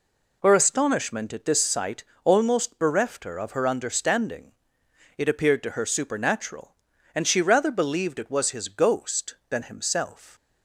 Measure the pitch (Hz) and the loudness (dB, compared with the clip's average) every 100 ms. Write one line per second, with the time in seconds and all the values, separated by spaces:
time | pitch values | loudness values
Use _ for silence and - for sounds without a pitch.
0 | _ _ _ _ 196 196 - - 285 240 | _ _ _ _ 4 6 4 2 0 0
1 | - 113 110 113 - 151 - - 95 117 | -2 -6 -8 -4 0 0 0 -2 -4 -8
2 | - _ - 196 226 240 - _ 160 160 | -16 _ 4 4 4 0 -2 _ 2 2
3 | 233 - 98 85 110 135 131 127 120 - | 0 -6 -10 -8 -6 -2 0 0 -4 -2
4 | - 220 202 76 65 _ _ _ _ _ | 0 0 -2 -8 -16 _ _ _ _ _
5 | - - 147 147 151 139 117 120 110 - | -20 -2 -2 2 2 2 -2 -6 -4 -4
6 | 143 107 127 220 - 73 - _ _ _ | -4 -2 -2 -2 -6 -14 -18 _ _ _
7 | _ 156 156 185 170 247 - 214 147 160 | _ -4 0 2 4 4 2 -2 0 0
8 | 185 139 110 135 131 120 101 - 185 214 | -4 -6 -4 -2 -2 -4 -12 2 2 2
9 | - - - - _ 123 - 104 - 175 | -4 -8 -8 -20 _ -6 -6 -8 -4 -4
10 | 131 - - - _ _ | -4 -12 -20 -20 _ _